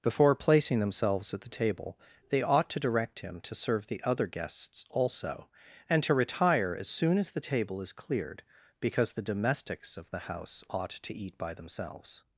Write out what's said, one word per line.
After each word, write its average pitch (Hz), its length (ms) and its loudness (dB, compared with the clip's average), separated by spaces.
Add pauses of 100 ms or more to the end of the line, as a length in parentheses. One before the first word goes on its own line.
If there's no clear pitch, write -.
Before 143 320 6
placing 147 460 4
themselves 101 540 0
at 98 80 -6
the - 80 -16
table, 95 500 -2 (300)
they 135 120 2
ought 147 300 4
to - 80 -4
direct 117 400 0
him 87 220 -10
to - 120 -10
serve 107 340 -2
the 107 160 -6
other 123 220 0
guests - 640 -6
also, - 600 -2 (400)
and 160 160 4
to 147 100 4
retire 123 640 2
as 101 100 -2
soon 170 300 2
as 196 120 -2
the 151 100 -4
table 98 400 -2
is 92 100 -4
cleared, 85 520 -6 (360)
because 117 340 0
the - 80 -6
domestics 104 760 -2
of - 140 -14
the 92 80 -6
house - 520 -6
ought 92 200 -4
to - 220 -10
eat 101 240 -8
by 85 160 -6
themselves. - 720 -8 (160)